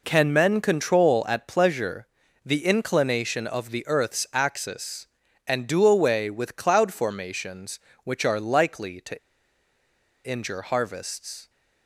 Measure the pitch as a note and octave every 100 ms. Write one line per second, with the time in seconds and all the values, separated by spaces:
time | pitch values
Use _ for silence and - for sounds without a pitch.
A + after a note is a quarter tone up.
0 | - D#3+ D3 D3 F#3 G#3+ G#3 D#3 - F3+
1 | E3+ A#2 G#2+ A#2 - F3+ F3+ C3+ G2+ F2+
2 | - _ _ _ C3 D3 F3+ G#3 - E3+
3 | C3+ A#2+ A#2 B2 A2+ B2 A#2 A#2+ B2+ D3+
4 | A#2 - - C3 C#3 - - - - -
5 | - _ _ _ - C3 A#2+ E3 G#3 G#3
6 | D3 A2+ G#2+ G#2 A#2+ - - G3 G#3+ -
7 | A2 G2 F#2 F#2 G2 F#2 G2 - _ _
8 | - B2+ B2+ G#2+ A2 C3+ E3 - G2 F2+
9 | - - _ _ _ _ _ _ _ _
10 | _ _ B2+ B2 A2 F#2+ - B2+ A2 F#2
11 | - - - - - _ _ _